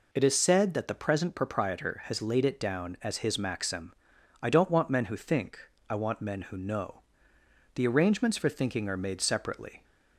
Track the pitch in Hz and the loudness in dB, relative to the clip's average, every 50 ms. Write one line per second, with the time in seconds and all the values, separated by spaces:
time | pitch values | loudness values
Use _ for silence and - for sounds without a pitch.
0 | _ _ _ 131 131 135 131 - - - 180 190 208 190 156 135 110 - 101 - | _ _ _ 2 4 4 4 4 4 6 6 6 4 4 0 -4 -4 -4 -8 -4
1 | - - 151 147 170 175 - - 135 - - - 104 95 90 - - 82 - - | 0 0 2 2 0 -4 -2 -4 -4 -2 0 -2 -2 -2 -2 -4 -4 -6 -6 -8
2 | - - 117 - 113 107 117 131 131 135 131 - - 101 95 92 87 87 90 - | -8 -6 -6 -4 -2 0 2 2 2 2 -2 -2 -4 -4 -4 -4 -6 -8 -10 -8
3 | - 110 - - - 110 101 - 101 95 90 - - - - 87 82 87 - _ | -6 -6 -6 -2 -2 -2 -2 0 -2 -4 -4 -4 -6 -6 -6 -8 -10 -14 -18 _
4 | _ _ _ _ _ _ _ _ - 120 131 160 185 180 170 165 160 - 131 127 | _ _ _ _ _ _ _ _ -2 4 4 4 6 6 2 0 2 2 0 0
5 | 117 95 113 - - - 165 127 92 - - - - _ _ _ _ _ 110 104 | 0 -2 -6 -8 -2 -2 -2 -2 -2 -4 -12 -20 -20 _ _ _ _ _ -4 -2
6 | 107 110 110 - 107 104 101 98 92 - 104 92 95 98 107 104 92 - - - | -2 -2 -2 -4 -4 -6 -6 -6 -8 -8 -8 -6 -4 -4 -2 -4 -4 -6 -10 -20
7 | _ _ _ _ _ _ _ _ _ _ _ _ _ _ _ - 123 120 117 143 | _ _ _ _ _ _ _ _ _ _ _ _ _ _ _ 0 0 4 4 6
8 | 165 208 214 - - 226 208 - - 147 - - 135 120 - 120 107 98 95 92 | 6 6 4 4 2 0 0 0 0 -2 0 0 -2 0 0 -2 -2 -2 -2 -2
9 | 95 98 95 - - - 120 107 - - - - 110 - - - _ _ _ _ | -2 -4 -2 -2 0 0 0 0 0 -4 -6 -6 -10 -14 -14 -18 _ _ _ _
10 | _ _ _ | _ _ _